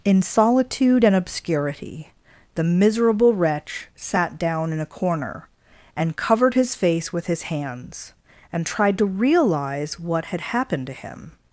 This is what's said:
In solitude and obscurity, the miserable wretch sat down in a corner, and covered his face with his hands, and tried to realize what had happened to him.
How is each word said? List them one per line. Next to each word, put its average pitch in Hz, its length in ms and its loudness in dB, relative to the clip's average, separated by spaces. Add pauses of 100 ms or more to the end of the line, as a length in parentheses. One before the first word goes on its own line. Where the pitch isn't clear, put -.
In 190 180 4
solitude 254 800 4
and 202 120 6
obscurity, 156 960 -4 (440)
the 165 80 0
miserable 214 720 4
wretch 160 640 -2
sat 175 420 -4
down 160 340 -2
in 156 60 -4
a 156 80 -4
corner, 160 600 -6 (480)
and 165 180 -2
covered 240 400 2
his 254 200 2
face 165 380 0
with 175 140 -4
his 170 160 -2
hands, 135 680 -10 (400)
and 165 120 -4
tried 202 340 0
to 220 60 2
realize 185 960 0
what 165 280 -4
had 170 140 -6
happened 170 460 -4
to 131 60 -12
him. - 400 -14 (200)